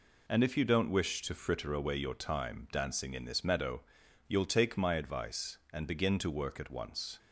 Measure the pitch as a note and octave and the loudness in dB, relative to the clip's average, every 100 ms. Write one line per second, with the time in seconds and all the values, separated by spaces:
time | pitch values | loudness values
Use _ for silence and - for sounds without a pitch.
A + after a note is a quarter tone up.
0 | _ _ - A2+ B2+ - A#2+ A#2 - F#2+ | _ _ 0 4 4 4 4 4 4 2
1 | E2+ - - D#2 - E2+ D2 D2 C#2+ C#2+ | 2 -4 -6 -6 0 0 0 -2 0 -2
2 | C2+ B1+ - D2+ A#1+ A1+ A1 D2 C#2 - | -4 -6 -4 -2 -2 -8 -6 -4 -2 -4
3 | C2+ C2 B1 A#1 F#2 E2+ C2+ B1 - - | -6 -8 -6 -4 0 0 0 -4 -10 -20
4 | - _ _ G2 F#2 A2+ A#2+ - F2+ E2 | -20 _ _ 2 4 4 4 4 2 2
5 | C2+ C#2 A1+ - - - _ D#2+ D2+ D#2 | 0 -6 -4 -8 -8 -12 _ -6 -4 0
6 | F#2+ G2 F#2 D2 C#2 - C#2+ B1+ A1 - | 2 2 2 -2 -4 -6 -8 -8 -8 -10
7 | - - _ | -12 -14 _